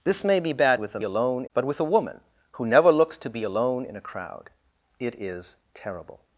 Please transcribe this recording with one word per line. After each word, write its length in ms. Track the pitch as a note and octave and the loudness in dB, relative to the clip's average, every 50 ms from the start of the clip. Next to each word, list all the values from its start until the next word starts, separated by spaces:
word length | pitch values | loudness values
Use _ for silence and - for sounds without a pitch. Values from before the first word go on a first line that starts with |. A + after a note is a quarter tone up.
| _ | _
This 200 | F3+ F#3+ - - | -2 -2 0 2
may 160 | G3 G3 F#3 | 2 2 2
be 120 | E3 E3 | 2 -2
bad 300 | C#3+ C3 D3 C3 B2+ A2 | 2 4 4 4 4 2
with 160 | G#2+ G2+ - | 0 -6 -6
a 40 | G#2 | -4
alone, 420 | G#2+ G2+ F#2+ G#2+ B2 B2+ B2+ B2 C3 - _ | -4 -2 -2 0 0 0 -2 -4 -6 -2 _
but 100 | B2 B2+ | -2 -2
with 160 | C#3 C#3+ - | -2 -2 -2
a 60 | D#3+ | 0
woman, 340 | D#3 F#3+ A3 D3 F#2+ - - _ _ _ _ _ _ | 2 2 0 0 -2 -10 -14 _ _ _ _ _ _
who 140 | - - B2 | -8 -6 -2
never 260 | A2+ A#2 C#3+ E3 F3+ | 6 6 8 8 8
looks 260 | D#3 D#3 D#3+ D#3 - - | 6 6 4 2 0 -10
to 100 | - C#3 | -10 -8
be 140 | A2 A#2 G#2+ | -6 -4 -6
alone 420 | G2+ F#2+ G#2+ A#2+ B2+ B2+ B2+ C3 | -2 -2 0 0 0 -2 -4 -6
in 100 | - G#2 | -10 -12
a 120 | G2 - | -14 -16
crowd, 420 | - - G2+ F2+ D#2+ G1+ G1+ G1+ - _ _ _ _ _ _ _ _ _ _ | -12 -12 -10 -10 -10 -12 -16 -18 -20 _ _ _ _ _ _ _ _ _ _
it 160 | B2 A#2+ A#2 - | -6 -6 -6 -6
is 340 | G#2 F#2+ F2+ F2+ F2 - - _ _ _ _ | -8 -8 -8 -10 -12 -14 -18 _ _ _ _
terrible. 460 | - - G#2 F#2+ E2+ D#2 - - _ _ _ _ | -14 -12 -10 -10 -10 -14 -16 -20 _ _ _ _